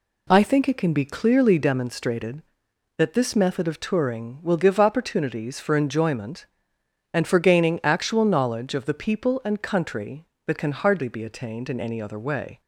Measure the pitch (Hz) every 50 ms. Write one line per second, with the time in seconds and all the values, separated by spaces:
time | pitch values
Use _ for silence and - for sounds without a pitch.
0 | _ _ _ _ _ - 180 202 208 - 269 277 262 - 254 - - 175 151 143
1 | 135 - - - - 220 247 269 262 226 185 151 135 143 131 127 123 120 - -
2 | - 127 117 113 110 110 131 151 - _ _ _ _ _ _ _ _ _ _ -
3 | 160 156 - 240 247 247 - 214 190 185 - - 175 165 151 - - - 202 175
4 | 147 123 117 113 117 117 127 143 175 165 175 160 170 196 185 208 208 214 - 254
5 | 233 - - 196 151 127 - 113 110 120 - - - - 151 147 151 139 127 156
6 | 165 160 143 113 101 110 175 - - _ _ _ _ _ _ _ _ _ _ _
7 | _ _ - 165 160 - - 175 160 190 180 175 170 160 165 165 - 147 156 180
8 | - - 226 226 220 214 185 139 131 120 117 113 123 135 - 139 127 - 147 -
9 | - 214 214 - - 254 254 262 - 208 208 202 - - - 185 160 - - 113
10 | 104 117 127 151 - _ _ _ _ - 156 - - 147 143 - - 202 202 160
11 | 139 117 - 110 110 113 - - 131 113 110 117 127 - 131 117 107 113 113 113
12 | 107 101 107 107 110 139 147 123 98 - - _ _